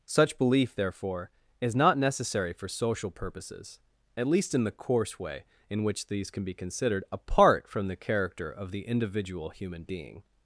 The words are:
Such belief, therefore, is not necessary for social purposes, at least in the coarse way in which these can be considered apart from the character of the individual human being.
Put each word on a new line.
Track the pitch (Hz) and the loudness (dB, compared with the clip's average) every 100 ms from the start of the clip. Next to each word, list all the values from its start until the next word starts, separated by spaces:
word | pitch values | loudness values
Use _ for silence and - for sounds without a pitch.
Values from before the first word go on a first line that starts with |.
Such | - - 151 - | 0 4 4 4
belief, | 127 135 127 | 4 4 2
therefore, | - 95 - 98 90 90 _ _ _ | 0 -4 -2 -6 -6 -10 _ _ _
is | 123 | -2
not | 113 160 143 | 4 4 6
necessary | 135 - 120 107 90 | 2 0 -2 -2 -2
for | 87 95 | -4 -10
social | - 117 113 98 | -4 -2 -2 -6
purposes, | - 95 95 - 92 - - _ _ _ - | -6 -8 -8 -12 -14 -16 -20 _ _ _ -4
at | 127 | 2
least | 180 180 | 2 4
in | 139 | 2
the | 107 | 0
coarse | - - 120 107 - | -2 0 0 0 -6
way | 85 69 - _ _ | -8 -8 -12 _ _
in | 104 | -2
which | 107 101 - | 0 -2 -4
these | 101 95 | -4 -4
can | - | -6
be | 95 | -6
considered | 90 90 - 127 98 - | -6 -8 -2 0 0 -4
apart | 101 - - 196 98 - | -10 0 6 8 6 0
from | 113 98 | -4 -4
the | |
character | 92 - 104 92 - 82 | -4 -2 0 -2 -4 -10
of | - 95 | -8 -8
the | 101 | -8
individual | 98 120 110 104 92 90 78 | -2 -2 0 -2 -4 -8 -8
human | - 95 85 | -8 -10 -10
being. | 80 92 64 52 _ _ | -8 -8 -8 -16 _ _